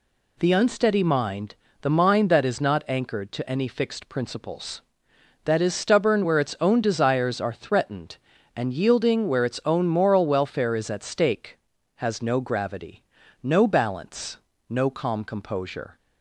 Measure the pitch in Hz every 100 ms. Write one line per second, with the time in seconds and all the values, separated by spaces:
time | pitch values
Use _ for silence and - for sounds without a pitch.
0 | _ _ _ _ 175 180 240 - 226 202
1 | 175 135 110 98 104 - _ _ 143 156
2 | 180 208 202 165 131 117 143 151 - 131
3 | 127 107 98 - 135 131 131 - 135 -
4 | - 143 120 117 - 80 - - _ _
5 | _ _ _ _ - 160 180 - - 208
6 | 214 214 175 156 143 - 175 240 214 156
7 | 135 131 123 117 117 110 - 202 - 98
8 | 82 - _ _ _ - 127 127 214 240
9 | 233 226 208 127 120 - 151 170 180 165
10 | 196 196 160 139 143 - 120 113 110 104
11 | - - 156 104 - - _ _ _ _
12 | 120 110 117 127 123 110 98 95 85 -
13 | _ _ - _ 127 165 220 165 113 92
14 | - - - - _ _ _ 120 135 135
15 | 131 107 107 107 - 98 92 - - _
16 | _ _